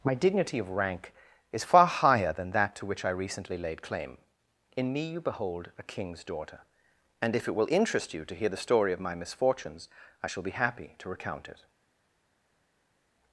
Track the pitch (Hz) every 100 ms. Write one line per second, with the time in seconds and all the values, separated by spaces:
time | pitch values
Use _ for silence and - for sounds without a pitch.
0 | 139 127 185 196 165 127 92 95 98 87
1 | - - - _ _ 113 - 180 175 -
2 | 147 123 87 82 92 107 101 - 101 98
3 | 101 92 95 - 98 90 85 80 - 95
4 | 67 64 _ _ _ _ _ - 127 139
5 | 160 165 156 - 98 87 85 - - -
6 | 92 82 - 80 76 - _ _ _ _
7 | _ _ 117 113 117 95 107 180 226 85
8 | - 80 78 85 107 92 - 120 98 90
9 | 92 87 85 - 131 127 - 78 - -
10 | - _ 87 - 92 - 120 120 82 -
11 | 95 92 101 73 - - _ _ _ _
12 | _ _ _ _ _ _ _ _ _ _
13 | _ _ _